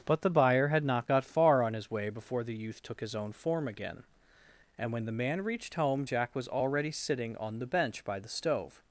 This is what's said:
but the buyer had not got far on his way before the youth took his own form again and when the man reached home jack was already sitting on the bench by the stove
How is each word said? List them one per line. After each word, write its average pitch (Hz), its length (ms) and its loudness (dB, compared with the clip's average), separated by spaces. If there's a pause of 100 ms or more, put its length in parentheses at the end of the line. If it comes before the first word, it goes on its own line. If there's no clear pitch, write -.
but 156 160 2
the 190 80 2
buyer 135 380 6
had 151 160 2
not 123 240 0
got 135 200 2
far 151 380 6
on 113 100 0
his 110 180 -6
way 107 180 -2
before 117 340 -4
the 117 120 -6
youth 110 260 -8
took - 200 -10
his 110 140 -6
own 107 180 -4
form 160 340 -2
again 95 360 -8 (760)
and 117 140 -4
when 117 140 -2
the 113 60 -4
man 131 300 -2
reached 226 320 -6
home 139 320 0
jack 123 320 -2
was 123 140 -4
already 143 420 0
sitting 120 460 -4
on 110 220 -6
the 123 80 -4
bench 143 380 0
by 98 140 -4
the 98 100 -12
stove 107 600 -4